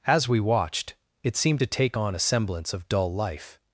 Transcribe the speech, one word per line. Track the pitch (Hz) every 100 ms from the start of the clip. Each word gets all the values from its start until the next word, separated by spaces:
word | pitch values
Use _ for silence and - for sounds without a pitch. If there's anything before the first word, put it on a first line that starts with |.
| -
As | 156 123
we | 117
watched, | 104 113 82 - - - _ _
it | 120 -
seemed | 156 147
to | 135
take | - 131 117
on | 104
a | 92
semblance | - 120 101 85 80
of | 95 -
dull | 101 92
life. | 95 104 76 - - _